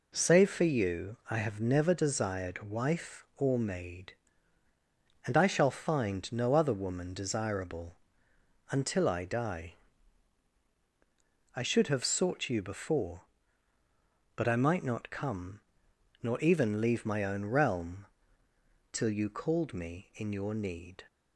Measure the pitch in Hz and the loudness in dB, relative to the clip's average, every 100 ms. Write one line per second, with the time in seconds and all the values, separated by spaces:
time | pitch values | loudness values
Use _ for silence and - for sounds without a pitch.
0 | _ - - 175 196 - 175 127 92 85 | _ -4 6 8 8 4 2 4 2 0
1 | 92 113 - 113 107 104 113 139 156 175 | -6 -12 -6 -2 -2 -2 2 4 4 2
2 | 151 131 101 92 92 92 104 107 131 165 | 2 2 -2 -2 -4 -8 -8 -2 0 -2
3 | - - - - 139 123 107 90 87 87 | -4 -18 -20 -2 0 2 0 -4 -8 -14
4 | 92 - _ _ _ _ _ _ _ _ | -16 -20 _ _ _ _ _ _ _ _
5 | _ _ - 139 190 - 139 - - 151 | _ _ 0 4 4 4 2 2 -2 0
6 | 107 95 - 117 120 147 151 101 95 90 | 0 -2 -4 -2 4 4 4 0 -2 -4
7 | 90 92 95 113 110 101 87 82 87 - | -8 -6 -4 -2 -2 -2 -4 -8 -10 -16
8 | _ _ _ _ _ _ - 139 135 196 | _ _ _ _ _ _ -4 -2 0 0
9 | 151 87 92 117 117 85 82 - _ _ | 2 0 -2 -4 -4 -6 -10 -16 _ _
10 | _ _ _ _ _ _ _ _ _ _ | _ _ _ _ _ _ _ _ _ _
11 | _ _ _ _ _ - 120 226 214 135 | _ _ _ _ _ -6 0 2 4 0
12 | - - 180 - - 117 92 - - 156 | 0 2 0 0 -2 -2 -2 -10 -2 0
13 | 90 87 _ _ _ _ _ _ _ _ | 0 -8 _ _ _ _ _ _ _ _
14 | _ _ _ - 117 117 139 180 147 117 | _ _ _ -2 0 2 2 2 -2 -6
15 | - - 143 98 90 104 _ _ _ _ | -6 -6 -4 -4 -8 -14 _ _ _ _
16 | _ _ 117 123 156 175 113 104 117 117 | _ _ -4 0 2 4 2 2 2 0
17 | 110 104 98 101 101 131 143 90 85 95 | 0 0 0 -2 0 2 2 0 -6 -12
18 | 98 _ _ _ _ _ _ _ _ - | -16 _ _ _ _ _ _ _ _ -4
19 | 117 104 104 - - 170 151 90 85 87 | -2 0 -2 -2 -2 0 -2 -6 -8 -10
20 | - - 107 101 101 110 101 85 85 92 | -16 -8 -6 -4 -4 -2 -4 -6 -12 -18
21 | - _ _ | -20 _ _